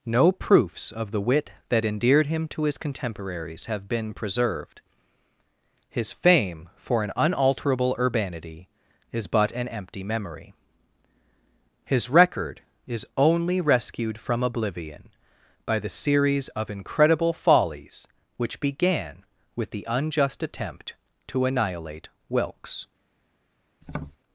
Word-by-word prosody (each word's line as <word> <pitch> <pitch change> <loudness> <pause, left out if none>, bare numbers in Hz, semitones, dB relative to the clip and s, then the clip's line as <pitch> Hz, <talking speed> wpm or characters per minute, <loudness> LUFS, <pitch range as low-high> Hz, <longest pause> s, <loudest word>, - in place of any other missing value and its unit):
No 120 +9 +5
proofs 180 - +3
of 110 -2 -7
the 105 -2 -2
wit 130 +8 +1 0.2
that 115 -2 +2
endeared 120 +8 +4
him 160 +2 -3
to 155 - -5
his 150 -2 0
contemporaries 95 - -3
have 105 -3 -6
been 110 -1 -4
preserved; 115 +3 -2 1.1
his 115 -3 +3
fame 95 - +3
for 115 -4 -1
an 105 - -5
unalterable 135 -4 +1
urbanity 90 -9 -3 0.4
is 115 -4 -1
but 105 +4 +2
an 125 +1 -4
empty 100 -4 -9
memory; 100 -6 -6 1.3
his 125 -2 +2
record 175 +5 +4 0.3
is 115 -3 -3
only 170 +6 +3
rescued 115 -6 +1
from 120 +1 -2
oblivion 100 -11 -4 0.6
by 110 - +1
the 105 0 -5
series 140 -1 +3
of 110 0 -6
incredible 155 - +2
follies 165 - +1 0.3
which 120 -1 -4
began 140 - -1 0.3
with 115 -2 -5
the 105 - -8
unjust 140 +3 -1
attempt - - -7 0.3
to 130 0 -1
annihilate 90 - -3 0.2
Wilkes. - - -3
120 Hz, 115 wpm, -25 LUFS, 105-140 Hz, 1.3 s, No